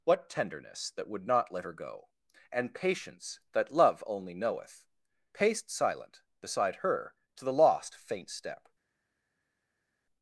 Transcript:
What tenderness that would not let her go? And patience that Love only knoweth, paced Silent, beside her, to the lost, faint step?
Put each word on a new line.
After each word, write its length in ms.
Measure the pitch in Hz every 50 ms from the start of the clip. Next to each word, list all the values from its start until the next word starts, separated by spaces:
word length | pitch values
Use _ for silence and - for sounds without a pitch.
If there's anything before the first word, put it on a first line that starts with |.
| _
What 280 | 160 180 180 - -
tenderness 640 | - 156 120 87 82 73 62 52 50 - - - _
that 120 | - -
would 180 | - 104 98 92
not 260 | 110 123 120 - -
let 120 | 90 90 87
her 100 | 87 82
go? 340 | 82 80 62 52 50 - _ _ _ _ _ _ - - _
And 220 | - 120 123 117 -
patience 640 | - 185 185 185 - - 76 - 90 - - - - _ _ -
that 180 | 110 104 -
Love 320 | 135 160 160 120 87 - -
only 280 | - 104 98 95 92 87
knoweth, 520 | 90 110 113 95 - - - - - _ _ _ _ _ _ _ _ _ _ -
paced 360 | - 202 220 220 - - -
Silent, 520 | - - 139 104 80 65 53 - - - _ _ _ _
beside 380 | - - - 123 104 95 87
her, 380 | - - 190 143 - - - _ _ _ _ _
to 100 | - 127
the 80 | 131 131
lost, 420 | 143 160 135 95 - - - -
faint 340 | - - - 113 95 82 -
step? 400 | - - - 82 69 - _ - _ _ _ _ _ _ _ _ _ _ _ _ _ _ _ _ _ _ _ _ _ _ _ _ _ _ _ _ _ _